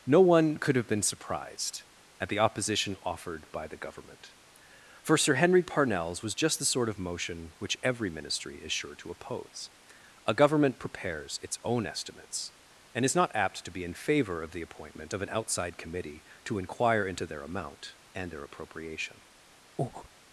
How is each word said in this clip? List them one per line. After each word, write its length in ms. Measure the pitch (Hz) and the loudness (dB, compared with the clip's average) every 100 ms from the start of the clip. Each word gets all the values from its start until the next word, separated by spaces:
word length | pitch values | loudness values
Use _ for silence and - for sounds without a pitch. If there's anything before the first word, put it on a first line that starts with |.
No 160 | - 160 | 6 8
one 360 | 185 170 160 151 | 10 8 6 2
could 180 | - | 2
have 120 | 131 110 | 2 2
been 160 | 104 | 0
surprised 800 | - - - 82 - - - - - - - - | 0 -2 -6 -6 -6 -8 -8 -8 -16 -20 -20 -8
at 100 | 98 | -2
the 100 | 104 | 4
opposition 580 | 110 - 107 104 - 95 | 2 2 0 0 -2 -4
offered 480 | 92 90 - 80 78 | -6 -6 -8 -12 -8
by 160 | 80 78 | -10 -8
the 100 | 76 | -10
Government, 560 | 71 - 67 - - - - - - - - - | -12 -12 -18 -20 -20 -20 -20 -20 -20 -20 -20 -10
for 120 | - | 2
Sir 200 | 156 - | 4 6
Henry 260 | 131 175 180 | 4 6 6
Parnell's 640 | 175 - 135 95 82 90 | 4 2 2 2 -2 -4
was 100 | 110 | -6
just 240 | - 156 - | 0 0 2
the 80 | |
sort 240 | 151 135 113 | 0 2 0
of 80 | 101 | -2
motion 560 | 90 87 - 85 82 - | -6 -4 -6 -8 -12 -10
which 180 | 98 - | -6 -2
every 260 | 127 120 104 | -2 0 -4
Ministry 520 | 78 71 - 76 69 | -4 -6 -6 -6 -10
is 100 | 76 | -6
sure 240 | - 73 | -6 -6
to 160 | 71 85 | -12 -12
oppose. 580 | 87 - 113 - - - - - - - - | -12 -8 -10 -10 -14 -16 -18 -20 -20 -20 -4
A 80 | - | -2
government 460 | 113 147 156 143 113 | 6 8 8 4 2
prepares 600 | 95 - 95 80 67 - | -10 -6 -6 -6 -8 -10
its 160 | - - | -8 -6
own 220 | - 120 | 0 0
estimates, 680 | 90 - - - - - - - - - - | 0 -6 -10 -14 -10 -8 -10 -14 -20 -20 -8
and 100 | 123 | 0
is 100 | 131 | 2
not 200 | 175 180 | 2 2
apt 280 | 110 95 - | 2 0 -2
to 80 | - | -10
be 120 | 90 | -6
in 100 | 87 | -6
favor 480 | 85 - 151 104 85 | -6 2 2 2 -2
of 100 | 80 | -6
the 100 | 85 | -8
appointment 500 | 82 - 76 78 78 | -10 -12 -14 -14 -8
of 100 | 101 | -6
an 80 | 98 | -2
outside 480 | 110 110 - 87 85 | -4 -2 -4 -4 -8
committee 460 | 82 87 78 73 - - - | -8 -8 -8 -14 -20 -16 -6
to 120 | 104 | -4
inquire 480 | 92 - 120 110 95 | -4 0 2 2 0
into 200 | 90 90 | -4 -8
their 180 | 76 | -8
amount 520 | 73 92 76 - - - - | -8 -8 -8 -12 -16 -16 -14
and 180 | 95 92 | -10 -8
their 120 | 78 | -10
appropriation. 760 | 71 - 78 80 80 80 - - - - - - - - 127 - - - - | -12 -12 -12 -10 -10 -8 -10 -10 -20 -20 -20 -20 -14 -8 -6 -8 -20 -20 -20